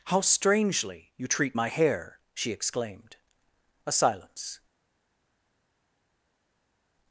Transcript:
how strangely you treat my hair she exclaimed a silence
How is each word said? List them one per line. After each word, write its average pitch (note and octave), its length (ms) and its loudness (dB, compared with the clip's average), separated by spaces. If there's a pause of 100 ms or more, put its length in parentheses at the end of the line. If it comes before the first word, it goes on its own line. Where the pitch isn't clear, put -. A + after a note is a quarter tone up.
how F#3+ 160 2
strangely G3 960 0
you B2+ 100 -6
treat C3+ 280 0
my A#2 140 0
hair A2+ 520 0 (160)
she - 160 -6
exclaimed G#2 680 -6 (680)
a C#3+ 80 -4
silence - 680 -2 (2500)